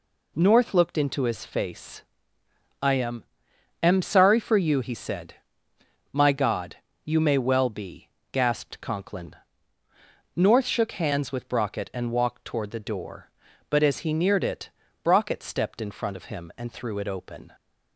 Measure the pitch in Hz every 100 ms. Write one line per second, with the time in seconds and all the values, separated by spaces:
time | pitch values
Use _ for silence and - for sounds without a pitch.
0 | _ _ _ - 185 226 233 185 170 -
1 | 143 - 123 113 - 123 95 87 - -
2 | _ _ _ _ _ _ _ _ 143 135
3 | 120 120 - _ _ _ _ _ 170 190
4 | - 196 190 226 - 208 165 139 117 117
5 | - 92 87 - _ _ _ _ _ _
6 | _ 143 147 135 127 98 87 - _ _
7 | - 156 156 139 123 131 127 107 95 78
8 | _ _ _ 131 123 117 - - - 104
9 | - 95 85 - _ _ _ _ _ _
10 | _ _ _ - 190 247 - - 220 -
11 | 156 143 139 127 _ 120 104 - 98 123
12 | 120 120 123 _ - 120 107 113 104 98
13 | 87 90 - _ _ _ _ 147 147 135
14 | 160 156 185 202 120 90 - _ _ _
15 | 165 190 - 117 - - 110 - 104 -
16 | 107 95 - 95 85 - 120 - 120 101
17 | 101 95 - 82 - - _ _ _